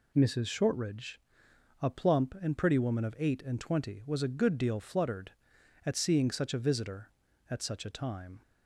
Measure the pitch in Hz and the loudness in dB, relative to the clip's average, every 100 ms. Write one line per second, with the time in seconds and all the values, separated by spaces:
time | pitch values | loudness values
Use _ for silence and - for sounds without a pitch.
0 | _ 143 131 - 113 - 214 139 107 107 | _ 4 4 2 -4 2 2 2 -6 -8
1 | - - _ _ _ _ _ _ 131 - | -12 -16 _ _ _ _ _ _ -4 2
2 | 180 147 131 190 165 147 180 139 120 117 | 4 4 2 -2 -4 2 4 4 4 0
3 | 113 110 156 131 135 120 - 165 117 101 | -2 0 0 0 -2 -6 0 -2 -2 -10
4 | 127 147 139 131 233 143 123 107 - 185 | -6 -2 -2 2 2 2 0 -2 -2 -2
5 | 151 98 95 _ _ _ _ _ - - | -2 -4 -10 _ _ _ _ _ -6 -2
6 | - 156 127 - 139 127 127 123 101 95 | 2 4 4 0 -4 0 0 0 -2 -10
7 | 104 _ _ _ _ 120 - 107 104 - | -16 _ _ _ _ -8 -6 -8 -10 -6
8 | 135 98 92 95 _ _ | -6 -6 -10 -16 _ _